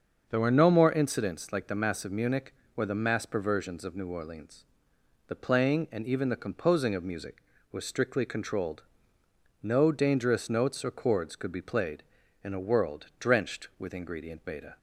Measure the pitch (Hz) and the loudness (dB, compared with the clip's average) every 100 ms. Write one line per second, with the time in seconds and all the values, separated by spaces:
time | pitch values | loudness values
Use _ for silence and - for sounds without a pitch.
0 | _ _ _ 113 113 127 170 170 160 156 | _ _ _ 0 4 6 8 8 6 6
1 | 143 - 104 78 - 101 - 104 107 101 | 0 0 -2 -4 -6 -8 -4 -2 -2 -2
2 | 101 104 120 135 135 _ _ - 104 104 | -6 -2 -2 -2 -6 _ _ -6 -4 0
3 | 113 117 - 113 101 101 90 85 92 90 | 0 0 -2 -4 0 -2 -2 -10 -10 -8
4 | 92 87 80 80 71 - _ _ _ _ | -6 -8 -8 -12 -16 -20 _ _ _ _
5 | _ _ _ - - 127 131 156 156 107 | _ _ _ -10 2 4 4 2 -2 -6
6 | 113 131 135 113 101 - 165 175 123 95 | -4 -2 0 -2 -6 0 2 4 2 -2
7 | 90 85 - - _ _ _ 98 - - | -4 -8 -10 -16 _ _ _ -10 -6 -2
8 | 127 135 113 113 101 104 85 78 _ _ | 0 0 -2 -4 -4 -4 -4 -8 _ _
9 | _ _ _ _ _ _ 104 123 156 143 | _ _ _ _ _ _ 0 4 4 4
10 | 143 139 123 110 - 113 135 - 131 - | 2 2 2 0 0 0 0 -2 -8 -2
11 | 127 101 82 - 98 90 - 120 87 76 | 0 2 0 -8 -8 -8 -2 -2 -2 -6
12 | _ _ _ _ 98 95 95 120 82 73 | _ _ _ _ -8 -6 0 2 2 -6
13 | - _ 117 120 82 - - _ 95 92 | -16 _ 2 2 2 -10 -16 _ -8 -8
14 | 87 82 80 80 - 76 69 - | -8 -8 -8 -12 -10 -10 -12 -18